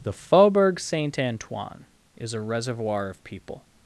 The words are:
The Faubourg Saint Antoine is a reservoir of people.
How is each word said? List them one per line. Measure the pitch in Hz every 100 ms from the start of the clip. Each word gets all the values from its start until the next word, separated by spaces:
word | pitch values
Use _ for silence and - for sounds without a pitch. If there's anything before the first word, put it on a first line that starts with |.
The | 107
Faubourg | - - 175 202 196 196 180
Saint | - 160 147 143
Antoine | 127 113 - 110 104 - - _ _ _
is | 117
a | 113
reservoir | 107 117 123 117 110 104 98
of | 95
people. | - 98 - 139 _ _